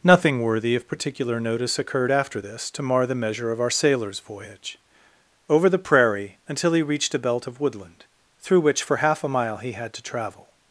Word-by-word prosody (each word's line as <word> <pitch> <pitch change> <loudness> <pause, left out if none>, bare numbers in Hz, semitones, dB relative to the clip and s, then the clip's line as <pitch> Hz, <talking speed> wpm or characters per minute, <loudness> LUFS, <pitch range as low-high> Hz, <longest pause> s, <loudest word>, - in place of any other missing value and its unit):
Nothing 175 -8 +7
worthy 115 +1 0
of 125 - -5
particular 135 -5 -4
notice 115 +1 -2
occurred 130 -1 -1
after 140 -5 0
this 105 +3 -8
to 145 - -8
mar 130 -1 +2
the 130 - -3
measure 115 0 -3
of 115 - -4
our 120 0 0
sailor's 115 -10 +1
"voyage" - - -13 0.7
over 160 +6 +5
the 190 - +2
prairie 100 - +3
until 160 +3 0
he 165 -1 +4
reached 150 -1 -1
a - - 0
belt 120 0 -2
of 130 0 -11
woodland, 100 -12 -6 0.4
through 185 -1 +4
which 150 -3 +2
for 145 - 0
half 155 +1 +1
a 150 - -2
mile 120 -5 -1
he 125 +4 -8
had 115 -1 -10
to - - -11
travel. - - -8
125 Hz, 200 wpm, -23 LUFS, 115-145 Hz, 0.7 s, Nothing